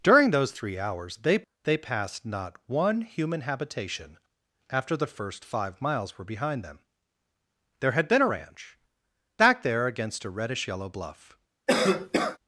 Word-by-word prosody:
During 280 -3 +10
those 135 -2 +3
three 100 -4 -7
hours 90 -2 -6
they 165 - +3 0.2
they 155 0 +3
passed 105 -11 -5
not 100 -5 -7
one 195 - +2
human 165 -7 -3
habitation 135 -1 -6 0.5
after 130 +5 0
the 150 - 0
first 100 -6 -10
five 95 -1 -4
miles 140 - -2
were 95 - -12
behind 120 +4 -4
them. - - -15 1.0
There 130 - +3
had 165 +1 +2
been 255 +4 +6
a 270 - +7
ranch, - - -6 0.6
back 250 +3 +8
there 120 +1 +1
against 115 -4 -4
a - - -6
reddish 115 +6 -3
yellow 95 0 -6
bluff. 90 - -12
125 Hz, 150 wpm, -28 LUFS, 100-155 Hz, 1.0 s, During